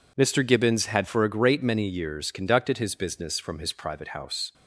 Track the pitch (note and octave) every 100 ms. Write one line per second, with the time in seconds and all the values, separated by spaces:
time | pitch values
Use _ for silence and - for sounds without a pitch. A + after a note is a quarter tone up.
0 | _ - C3 - B2 A#2+ A#2 A2+ - G#2+
1 | F#2+ A#2 G#2+ G#2+ B2 C#3 B2 A2 G2+ F2+
2 | D#2 D2+ - - F#2+ B2 - B2+ G#2 -
3 | F2+ - E2 - - D#2 D#2+ - - D2+
4 | D#2 - C2+ - - _